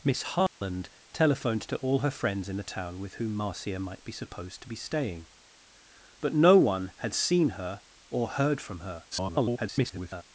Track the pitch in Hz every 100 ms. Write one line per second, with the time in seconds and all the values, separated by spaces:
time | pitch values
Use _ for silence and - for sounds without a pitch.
0 | 143 120 - - 190 - 98 92 90 -
1 | - - 156 139 123 113 - - 131 135
2 | 139 - 110 98 95 95 98 - 90 90
3 | 98 - 113 104 104 90 - 92 95 95
4 | - - - - 90 - - 113 - 156
5 | 123 85 82 - - - - - - -
6 | - - 143 151 165 190 123 95 92 -
7 | 117 - - 180 151 - 90 98 - -
8 | - 123 117 - 143 151 - 87 92 85
9 | - - 95 85 120 120 110 - 123 87
10 | 90 90 -